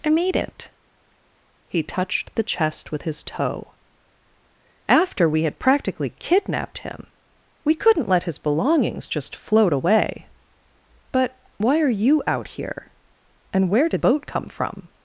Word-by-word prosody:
"I 305 - +1
made 345 +4 +2
it." - - -4 1.0
He 165 -3 -1
touched 185 +4 -3
the 225 - +1
chest 155 -9 -2
with 150 - -4
his 155 -2 -3
toe. - - -4 1.1
"After 185 - +4
we 155 +1 +1
had 155 - -2
practically 270 +2 +1
kidnapped 380 +4 -1
him, - - -11 0.6
we 310 +1 +3
couldn't 380 - +3
let 180 -2 +3
his 170 -5 -5
belongings 200 - +1
just - - -3
float 215 -7 +3
away. 175 +11 +1 0.8
But 255 -1 0 0.2
why 255 +9 +3
are 295 -4 +3
you 250 +8 +3
out - - -1
here? - - -9 0.6
And 190 -2 +2
where 275 - +3
did - - -2
boat 285 +3 +3
come - - -4
from?" - - -7
220 Hz, 145 wpm, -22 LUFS, -, 1.1 s, After